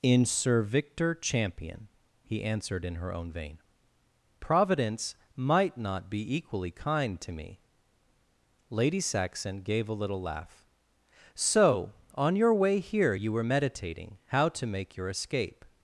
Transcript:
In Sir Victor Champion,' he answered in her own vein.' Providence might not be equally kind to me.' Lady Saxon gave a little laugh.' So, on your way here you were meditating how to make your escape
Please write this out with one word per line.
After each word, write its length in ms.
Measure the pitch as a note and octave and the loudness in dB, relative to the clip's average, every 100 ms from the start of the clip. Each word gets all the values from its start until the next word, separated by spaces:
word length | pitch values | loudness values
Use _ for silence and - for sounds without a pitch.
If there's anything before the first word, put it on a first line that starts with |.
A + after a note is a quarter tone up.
In 220 | C3 B2 | 6 6
Sir 360 | A#2+ - B2+ A#2 | 4 2 2 2
Victor 500 | G#2 C3 - - E3 | 2 -2 -2 -4 -2
Champion,' 760 | E3 - B2+ G2+ - E2 F2+ G#2+ _ _ _ | -2 -2 0 0 -4 -12 -14 -18 _ _ _
he 200 | _ A2 | _ -4
answered 400 | G#2 A2 - F#2 | -2 -4 -4 -6
in 100 | F2 | -4
her 180 | E2+ F2+ | -6 -6
own 180 | F2 E2+ | -6 -8
vein.' 280 | E2 D2+ D#2 _ _ _ _ _ _ _ _ | -8 -10 -14 _ _ _ _ _ _ _ _
Providence 760 | - E3 G3 E3 A2+ A2 - - _ | 2 4 4 2 0 -2 -8 -12 _
might 420 | - C3 F3 G3 B2 | -4 2 4 2 -2
not 320 | G#2 F#2+ F#2 | -4 -4 -4
be 260 | G#2 G#2+ | -6 -2
equally 360 | C#3+ - G#2 F2+ | -4 -4 -4 -4
kind 480 | - D3 D3+ B2+ F2+ | -6 -4 -2 -2 -4
to 100 | - | -8
me.' 280 | E2 E2 F#2 _ _ _ _ _ _ _ _ _ _ _ | -10 -12 -16 _ _ _ _ _ _ _ _ _ _ _
Lady 300 | G#2+ C3 F#3+ | 0 2 2
Saxon 600 | - G#2+ F#2 - G2+ G2 | -2 -2 -2 -4 -8 -6
gave 280 | F#2+ A2 A2 | -2 -2 -2
a 40 | |
little 280 | G#2+ G2+ G2 | -4 -2 -2
laugh.' 420 | F2+ D#2 E2 - _ _ _ _ _ _ - | -4 -8 -10 -20 _ _ _ _ _ _ -20
So, 580 | - - A3 F#3+ G#2 G2 - _ | -4 0 6 6 4 -2 -12 _
on 200 | - D3 | -2 0
your 180 | F#3+ A#3 | 4 4
way 260 | G#3+ G3 G3 | 6 4 2
here 360 | - G#3+ D#3 | 0 2 2
you 200 | F#2+ G#2+ | 2 0
were 100 | A2+ | 0
meditating 760 | A2+ C#3 C#3 - F2 E2 F2 G2+ _ | 2 2 0 -2 -8 -8 -12 -18 _
how 220 | C3 D#3+ | 0 0
to 180 | - A#2+ | -2 -4
make 300 | G2 F#2+ - | -4 -6 -6
your 120 | F#2 | -6
escape 560 | F#2+ - C3+ G2+ - - _ | -6 -4 -2 -4 -8 -20 _